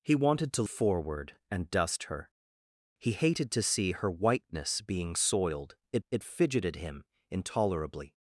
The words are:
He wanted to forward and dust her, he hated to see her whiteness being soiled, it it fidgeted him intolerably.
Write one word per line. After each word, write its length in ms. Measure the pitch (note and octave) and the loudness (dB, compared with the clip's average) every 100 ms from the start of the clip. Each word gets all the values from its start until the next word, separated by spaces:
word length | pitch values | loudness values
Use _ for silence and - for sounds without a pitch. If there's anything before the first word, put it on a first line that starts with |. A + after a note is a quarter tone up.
He 120 | - | 4
wanted 360 | D3+ C#3+ D3+ D3+ | 4 4 2 0
to 100 | - | 0
forward 720 | G#2+ - G#2+ F2+ D2+ D2+ C#2 - _ | -2 2 2 2 0 -6 -8 -14 _
and 220 | F#2+ E2 | -6 0
dust 340 | F#2+ E2+ - | 0 0 -2
her, 260 | - D2+ - _ _ _ _ _ _ _ | -6 -10 -10 _ _ _ _ _ _ _
he 140 | B2 | -4
hated 380 | G#2+ D#3+ E3 B2+ | 2 0 2 -2
to 120 | A#2+ | 0
see 300 | G2+ - F#2+ | 0 0 0
her 180 | E2+ G2+ | 0 -2
whiteness 680 | E2+ A2 B2 _ D#2+ C#2+ - | 2 2 2 _ -8 -4 -6
being 360 | G#2 F#2 E2+ E2+ | -4 -4 -2 0
soiled, 580 | - G#2 F2+ D2 C#2+ - _ | 2 2 2 0 -8 -16 _
it 140 | A#2+ - | -4 -2
it 140 | A2+ | -4
fidgeted 540 | - - E3+ B2+ F2+ D2+ | -4 0 2 2 0 -4
him 280 | E2 C#2+ - _ _ | -8 -10 -16 _ _
intolerably. 880 | F#2+ - A#2 G#2 E2+ D2+ D2 C#2+ _ | -6 -2 0 2 2 -4 -8 -14 _